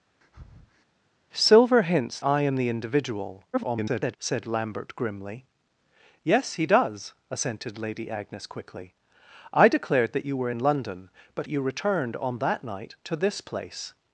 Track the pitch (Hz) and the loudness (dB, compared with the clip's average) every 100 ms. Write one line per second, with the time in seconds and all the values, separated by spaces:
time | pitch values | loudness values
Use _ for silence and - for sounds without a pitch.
0 | _ _ _ - - - - _ _ _ | _ _ _ -20 -20 -20 -20 _ _ _
1 | _ _ _ - - 220 240 247 165 170 | _ _ _ -2 8 10 10 4 4 2
2 | 117 - 135 147 143 131 123 113 113 143 | 0 -2 0 2 2 2 0 -2 0 0
3 | 131 104 98 95 _ 254 135 117 107 113 | 0 -6 -8 -12 _ -4 -2 -2 -2 -2
4 | 131 - - 123 113 113 110 104 - - | -4 -6 -4 -4 -2 -4 -4 -8 -12 -6
5 | 117 101 98 117 127 _ _ _ _ _ | -6 -4 -10 -12 _ _ _ _ _ _
6 | - _ 151 226 - - 160 214 170 104 | -20 _ 0 0 0 -4 4 4 4 -6
7 | - _ _ 127 135 107 123 107 110 110 | -16 _ _ -6 -4 -6 -10 -8 -8 -6
8 | 113 107 101 104 - - - 98 92 _ | -6 -8 -8 -12 -12 -14 -12 -14 -16 _
9 | _ _ - - - - 156 302 - 139 | _ _ -20 -20 -4 6 6 6 2 2
10 | 113 135 139 135 123 117 135 147 110 92 | 2 -2 -4 -4 -4 0 2 0 -4 -10
11 | 95 - - - 143 143 131 131 202 185 | -14 -20 -12 -10 -4 -2 -4 -2 -2 0
12 | 123 113 127 120 139 - 120 98 113 - | -2 -4 -6 -2 -4 -4 -6 -10 -12 -18
13 | - 160 190 - - 104 95 - - _ | -10 -2 -2 -2 -8 -8 -8 -12 -14 _
14 | _ | _